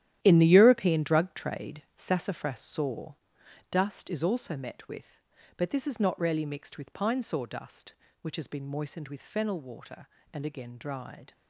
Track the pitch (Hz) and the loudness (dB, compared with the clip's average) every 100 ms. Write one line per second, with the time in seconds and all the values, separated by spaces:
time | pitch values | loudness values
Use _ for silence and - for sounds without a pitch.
0 | _ _ 202 170 165 180 233 247 185 160 | _ _ 8 8 10 10 10 8 2 0
1 | 147 160 185 - - - 113 147 _ - | 2 2 2 -6 -8 -6 -10 -12 _ -18
2 | - 180 - 175 147 120 - - 143 113 | -2 -2 -2 -6 -8 -8 -10 -4 -4 -4
3 | - - _ _ - - _ 180 202 - | -12 -16 _ _ -20 -20 _ 0 0 -6
4 | - 156 165 240 - 143 123 - - 113 | -8 -2 -2 -2 -4 -8 -8 -12 -12 -12
5 | - _ _ _ - - 180 277 294 247 | -14 _ _ _ -20 -6 -2 -2 -4 0
6 | 196 170 170 156 147 143 - - 139 - | 0 0 -2 -2 -4 -8 -12 -14 -14 -4
7 | 208 254 226 147 117 123 123 - - _ | -2 -2 -4 -4 -4 -10 -12 -18 -20 _
8 | _ _ 165 - 139 143 139 143 147 - | _ _ -8 -8 -8 -8 -6 -6 -6 -8
9 | 135 139 - 214 214 180 131 113 - - | -12 -14 -8 -4 -2 -4 -8 -14 -14 -18
10 | - _ _ 147 147 147 120 120 147 135 | -18 _ _ -8 -8 -8 -12 -10 -8 -8
11 | 123 - 151 _ | -10 -14 -20 _